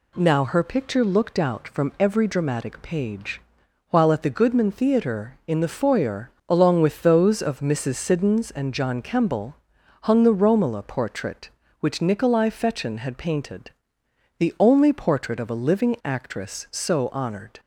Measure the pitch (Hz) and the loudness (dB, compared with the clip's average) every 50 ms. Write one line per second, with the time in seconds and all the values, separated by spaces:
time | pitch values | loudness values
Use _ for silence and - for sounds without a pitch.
0 | _ _ _ 180 175 165 147 143 135 123 - 170 165 - - 262 262 - - 254 | _ _ _ 0 2 2 4 2 0 0 0 -2 -2 0 -4 -6 -6 -2 0 0
1 | 240 202 180 208 226 - _ 190 165 131 110 - - - _ - 143 143 - - | 0 2 2 0 0 0 _ -2 -2 -2 -4 -6 -12 -10 _ -4 -4 -4 0 0
2 | 196 202 196 220 220 202 - 185 165 139 123 117 120 113 - - - - 165 156 | 0 0 2 0 -2 0 -2 -2 -2 -2 -4 -4 -6 -10 -14 -14 -12 -8 -6 -6
3 | 131 110 104 98 101 - - - _ _ _ _ _ _ _ _ _ _ - 170 | -6 -6 -8 -10 -12 -14 -14 -14 _ _ _ _ _ _ _ _ _ _ 2 4
4 | 160 156 156 151 - 151 131 - 220 262 240 240 220 202 - - 254 277 277 240 | 4 4 2 2 -2 -6 0 0 0 2 2 2 0 0 -2 -2 0 0 0 0
5 | - 135 113 107 104 120 - _ _ - 160 160 165 160 - - 277 277 269 214 | -2 -2 -6 -6 -8 -12 -16 _ _ -4 -2 -2 -2 -4 -2 -2 0 2 2 2
6 | 147 113 101 98 113 - _ _ _ _ 175 170 180 180 175 170 160 147 - - | 0 0 -2 -6 -10 -12 _ _ _ _ 4 4 6 6 6 4 2 2 0 0
7 | - 170 165 165 180 208 214 - - 156 135 - 143 143 147 - - 139 131 - | 2 4 4 6 4 2 0 0 -4 -6 -6 -4 -2 -2 -2 -2 -2 -4 -6 -4
8 | - - 185 175 185 202 214 226 226 - - 139 139 135 120 - 135 131 123 123 | -2 -2 0 2 2 0 0 0 -2 -6 -8 -6 -6 -4 -4 -4 -4 -2 -4 -6
9 | - - - 254 240 185 135 107 101 127 151 _ _ _ _ _ _ _ _ _ | -6 -4 -2 0 0 0 -2 -4 -6 -10 -14 _ _ _ _ _ _ _ _ _
10 | - - 220 233 233 233 220 180 202 214 226 220 180 127 110 101 - - - 139 | 0 2 4 6 6 4 4 4 4 4 4 2 2 0 -2 -6 -10 -6 -4 -4
11 | 120 101 - - - 104 85 _ - - _ _ _ _ _ _ - 151 - - | -4 -4 -6 -8 -8 -8 -10 _ -20 -20 _ _ _ _ _ _ -4 -4 -2 0
12 | 170 175 202 202 262 247 240 220 220 220 - - - 226 - - - 123 110 110 | 0 0 0 2 2 2 2 2 0 0 -2 -2 -4 -4 -2 -4 -8 -8 -8 -6
13 | 117 135 123 - - 175 156 147 135 - 95 90 - - _ _ _ _ _ _ | -8 -10 -10 -6 -6 -4 -4 -4 -4 -8 -16 -18 -18 -20 _ _ _ _ _ _
14 | _ _ _ _ _ _ _ _ 170 165 - _ 196 226 269 277 285 294 277 - | _ _ _ _ _ _ _ _ -2 -2 2 _ 4 6 6 6 4 4 2 0
15 | - 175 147 135 - - 117 113 120 107 117 117 120 139 185 196 247 240 233 - | 0 0 0 0 -2 -6 -6 -8 -6 -6 -6 -2 0 0 0 2 0 -2 -2 -4
16 | - 139 135 127 - - - 107 95 - - - - _ - - - - 180 143 | -6 -6 -6 -6 -8 -10 -10 -10 -10 -10 -12 -14 -14 _ -12 -8 -4 -2 -2 -2
17 | 123 - - 135 135 120 104 98 101 110 _ - _ | -2 -4 -4 -6 -6 -6 -8 -10 -14 -18 _ -20 _